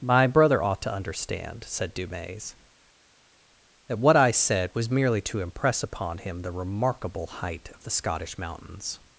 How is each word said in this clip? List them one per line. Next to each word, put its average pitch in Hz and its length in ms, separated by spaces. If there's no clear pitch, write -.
"My 127 220
brother 139 380
ought 98 180
to 113 120
understand," 92 720
said - 260
Dumais," 90 600
that 113 100
what 143 180
I 131 140
said 92 440
was 117 160
merely 127 320
to - 180
impress 95 420
upon 85 360
him 90 240
the 90 100
remarkable 95 760
height - 460
of - 100
the - 60
Scottish 87 480
mountains." 87 600